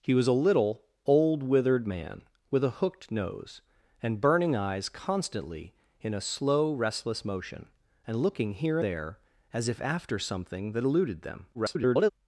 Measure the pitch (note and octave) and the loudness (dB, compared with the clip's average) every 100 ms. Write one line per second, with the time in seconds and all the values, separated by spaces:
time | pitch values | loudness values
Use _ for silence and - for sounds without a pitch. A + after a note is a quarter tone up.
0 | - B2+ B2+ B2 E3+ F3 G#2 A2 _ _ | 4 4 4 4 4 4 2 -2 _ _
1 | - D3 D#3+ D#3 C3 C3 B2+ B2+ A2 F2+ | 4 4 4 0 2 4 4 2 0 -4
2 | D#2 - - _ _ C3+ C3 - D#3+ - | -6 -12 -18 _ _ 0 0 0 -4 -4
3 | - A2 F2+ F#2+ - - _ _ _ _ | -6 -4 -4 -6 -14 -18 _ _ _ _
4 | A#2 G#2+ C#3+ E3+ F3 A#2+ G2 F#2+ - - | -4 2 2 4 2 0 -2 -4 -6 -8
5 | - G3 - A2 D2 D#2+ E2+ _ _ _ | -4 -2 -2 -8 -8 -10 -12 _ _ _
6 | A2 G2+ - - C#3 C#3+ D#3 C#3 A2 - | -6 -4 -6 -2 0 2 2 0 -2 -2
7 | A#2 A2 G2+ F#2+ - - - _ _ _ | -6 -4 -4 -6 -8 -14 -16 _ _ _
8 | - A2+ F#3 - G#2+ F#2 D#3+ D#3+ A2 E2+ | -6 0 0 0 -4 -2 -2 0 0 -2
9 | D#2 - _ _ _ A#2+ A2+ A#2 B2+ E3+ | -8 -12 _ _ _ -4 -4 -4 -4 -4
10 | - G#2 - F#2+ F2+ F2+ G#2+ A2 C3 D#3+ | -4 -6 -4 -6 -6 -6 -4 0 2 2
11 | E3 E2 - - - - G#2+ D3+ B2+ A#2+ | 0 -4 -10 -14 -14 -6 -4 2 4 4
12 | G#3+ _ | 2 _